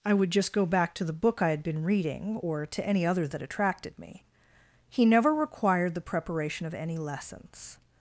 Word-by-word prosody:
I 205 - +4
would 195 -3 +3
just 195 0 +2
go 205 -2 +3
back 175 -2 +1
to 190 - -4
the 160 - -4
book 225 +7 +1
I 170 - +4
had 150 -1 -2
been 155 -1 -4
reading, 195 +3 -1
or 155 -3 -3
to 150 - -6
any 195 -4 +2
other 175 -2 +1
that - - -8
attracted 195 -3 -3
me: - - -18 0.6
he 245 - +3
never 230 +7 +6
required 195 - +1
the 175 - -5
preparation 165 -1 -4
of 165 - -8
any 165 -1 -6
lessons. 145 -3 -10
180 Hz, 200 wpm, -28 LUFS, 160-205 Hz, 0.6 s, never